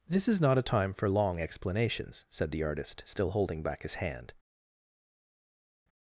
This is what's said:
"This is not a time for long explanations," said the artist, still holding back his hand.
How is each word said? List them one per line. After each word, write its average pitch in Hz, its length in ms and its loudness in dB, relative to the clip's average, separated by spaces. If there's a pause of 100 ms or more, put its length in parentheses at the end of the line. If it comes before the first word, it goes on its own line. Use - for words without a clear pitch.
"This 185 180 2
is 202 140 4
not 131 160 6
a 127 60 4
time 98 300 2
for 104 160 0
long 95 300 2
explanations," - 880 -2
said 80 220 -2
the 78 120 -2
artist, 76 420 -4
still 90 260 -2
holding 87 300 0
back 76 220 -4
his - 120 -4
hand. 64 380 -6 (1700)